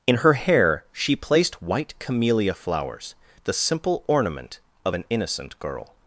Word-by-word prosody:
In 125 -1 +6
her 155 +4 +7
hair 130 -5 +3
she 140 - +1
placed 165 +5 +2
white 150 +1 -3
camellia 115 -6 +1
flowers, - - -6 0.3
the - - -2
simple 165 +2 0
ornament 80 - -1 0.2
of 95 -1 -1
an 90 - -4
innocent 115 -1 -3
girl. - - -10
125 Hz, 150 wpm, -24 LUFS, 105-150 Hz, 0.3 s, her